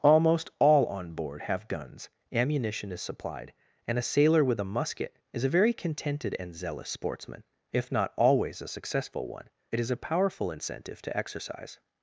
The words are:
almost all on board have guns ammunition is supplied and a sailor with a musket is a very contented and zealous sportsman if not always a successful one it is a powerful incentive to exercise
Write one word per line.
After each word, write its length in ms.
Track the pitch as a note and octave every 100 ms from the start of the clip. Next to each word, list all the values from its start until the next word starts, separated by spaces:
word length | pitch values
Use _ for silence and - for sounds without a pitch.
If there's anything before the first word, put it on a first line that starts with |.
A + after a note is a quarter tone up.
almost 460 | C#3+ D#3 E3 E3 - _
all 300 | D3 D3+ B2+
on 260 | F#2+ F2
board 300 | D#2+ D2+ D2
have 240 | - F#2 -
guns 420 | E2+ C2 - - _ _
ammunition 600 | A#2 C3 D3 A2 - G2+
is 100 | F2+
supplied 520 | - - F#2 C#2 A#1+ _ _ _ -
and 100 | A#2+
a 40 |
sailor 420 | - - D3+ D#3+
with 160 | C3 A2
a 60 |
musket 520 | F#2+ A2 D3+ - - _ _
is 100 | A#2
a 60 | C3
very 240 | E3+ A3+
contented 600 | A#3 E3+ D3+ D3 D3 G#2+ -
and 160 | F2+
zealous 340 | E2 E2+ D2 -
sportsman 540 | - E2 B1 - - _ _ _
if 200 | B2 -
not 220 | A#2+ G2 -
always 440 | A#2+ C#3 D#2+ -
a 60 | D2+
successful 600 | - - C3+ - - B1
one 220 | G1+ - _ _
it 80 | A#2
is 120 | A#2
a 60 | B2
powerful 540 | - E3+ F#3+ - F#2+
incentive 500 | D#2 - A1+ - -
to 160 | - -
exercise 600 | - - - - - - _ _